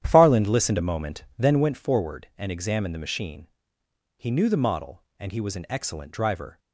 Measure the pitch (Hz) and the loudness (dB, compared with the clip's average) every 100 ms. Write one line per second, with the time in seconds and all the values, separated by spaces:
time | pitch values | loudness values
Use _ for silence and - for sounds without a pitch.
0 | - 160 165 117 101 117 - 98 87 82 | 6 8 8 6 4 2 2 0 0 -4
1 | 76 73 - - 131 143 151 131 - 123 | -6 -10 -16 0 2 4 0 -2 -2 -2
2 | 80 76 - - 101 87 95 107 95 82 | -2 -10 -18 -10 -8 -4 -2 -2 -2 -6
3 | 78 - 85 76 80 _ _ _ _ _ | -8 -6 -8 -12 -20 _ _ _ _ _
4 | _ _ 120 131 220 196 117 80 71 - | _ _ -4 0 2 2 0 -2 -8 -18
5 | _ _ 101 107 101 90 - 131 - 80 | _ _ -8 -4 -4 -6 -6 -8 -6 -10
6 | 71 - 110 87 67 - _ | -10 -2 -2 -2 -8 -16 _